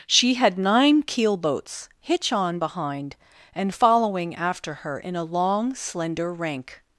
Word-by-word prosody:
She 255 +1 +6
had 225 -7 +3
nine 255 +10 +5
keel 220 -7 0
boats 155 -5 -5
hitch 345 +2 -1
on 180 -6 -1
behind 145 -4 -6 0.4
and 195 0 -3
following 210 -6 +2
after 170 -2 -4
her 145 -1 -8
in 180 -1 -9
a 170 - -3
long, 190 +9 -1
slender 170 -6 -5
rank. 155 -7 -8
180 Hz, 145 wpm, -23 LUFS, 165-230 Hz, 0.4 s, She